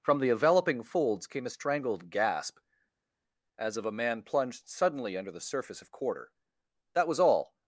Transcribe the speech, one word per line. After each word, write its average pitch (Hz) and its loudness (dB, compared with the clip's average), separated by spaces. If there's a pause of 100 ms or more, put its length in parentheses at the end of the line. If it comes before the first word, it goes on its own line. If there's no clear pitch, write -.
From 143 2
the 131 2
enveloping 147 4
folds 113 -2
came 131 -8
a 123 -6
strangled 123 -4
gasp, 98 -2 (960)
as 110 -6
of 107 -8
a 110 -2
man 113 -4
plunged 131 -2
suddenly 135 -2
under 95 -6
the 85 -14
surface - -8
of - -20
quarter. 98 -6 (600)
That 165 2
was 160 -2
all. 117 4 (120)